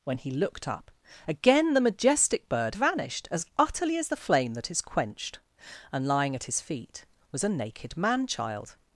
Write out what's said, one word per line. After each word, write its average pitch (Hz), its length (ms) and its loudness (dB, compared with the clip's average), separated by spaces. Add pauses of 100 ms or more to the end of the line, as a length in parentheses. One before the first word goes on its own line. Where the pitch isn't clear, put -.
When 131 160 -4
he 135 120 -6
looked 151 360 -4
up - 220 -8 (380)
again 277 480 6
the 269 60 6
majestic 247 680 2
bird 113 260 0
vanished 247 560 -2
as 165 160 -4 (140)
utterly 311 380 2
as 330 120 -4
the 285 80 -2
flame 131 380 2
that 117 160 -8
is 175 100 -2
quenched, - 600 -4 (520)
and 135 140 -2
lying 139 300 0
at - 80 -8
his - 160 -4
feet - 440 -10 (280)
was 135 100 -4
a 202 80 2
naked 123 480 -4
man 247 300 0
child. 107 480 -6 (200)